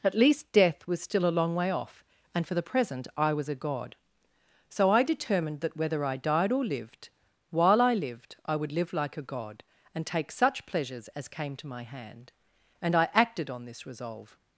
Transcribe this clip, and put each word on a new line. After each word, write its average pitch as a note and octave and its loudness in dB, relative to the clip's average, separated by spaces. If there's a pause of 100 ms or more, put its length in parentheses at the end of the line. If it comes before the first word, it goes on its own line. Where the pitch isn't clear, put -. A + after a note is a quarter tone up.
At F#3+ 2
least C4 4
death F3+ 4
was F3 -2
still F#3 0
a F3 4
long E3 0
way F3+ 0
off, C#3 -6 (300)
and E3+ -2
for - -6
the E3+ 0
present C#3+ -2 (100)
I D3+ 2
was D3 -4
a D3 -4
god. B2+ -6 (760)
So F#3+ 2
I A3 6
determined F3+ -2
that D#3+ -4
whether D3+ -2
I C3+ -2
died D#3 0
or C4+ 0
lived, B2 -8 (420)
while F3+ 6
I B3 4
lived C3 -6
I D#3 0
would D3+ -4
live E3 -2
like D3 -4
a D#3 -6
god A#2 -8 (300)
and D#3+ -6
take E3 -4
such - 0
pleasures B2+ -6
as - -10
came C#3+ -8
to D3+ -14
my B2 -10
hand, A#2 -16 (500)
and E3+ 0
I E3 4
acted G3 2
on B2 -10
this A#2+ -16
resolve. A2+ -12 (200)